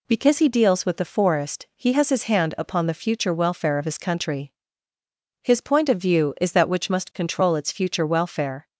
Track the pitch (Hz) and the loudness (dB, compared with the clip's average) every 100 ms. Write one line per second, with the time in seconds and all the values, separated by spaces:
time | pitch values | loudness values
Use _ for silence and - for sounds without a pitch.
0 | _ 226 277 294 302 233 214 185 - 170 | _ 2 4 4 2 4 4 2 -2 -4
1 | 180 - 196 151 147 - - _ 247 262 | -4 0 2 2 -4 -12 -18 _ 0 0
2 | 294 262 - 208 160 - 160 180 165 165 | 0 -2 0 0 0 -4 -4 -2 -2 -2
3 | - 226 190 165 170 175 156 147 156 - | -4 -2 -2 0 -2 0 -2 -2 -4 -6
4 | - 170 - 139 139 _ _ _ _ _ | -4 -4 -4 -6 -8 _ _ _ _ _
5 | _ _ _ _ - 240 - 294 294 190 | _ _ _ _ 0 0 2 0 2 0
6 | 185 170 147 - 180 185 165 180 - 185 | 2 2 2 -2 0 2 2 0 -2 -4
7 | - - 165 - 185 160 - - 185 - | -4 -6 -6 0 0 0 -4 -4 -4 -2
8 | 156 165 170 - 139 135 _ | 0 0 -2 -4 -6 -6 _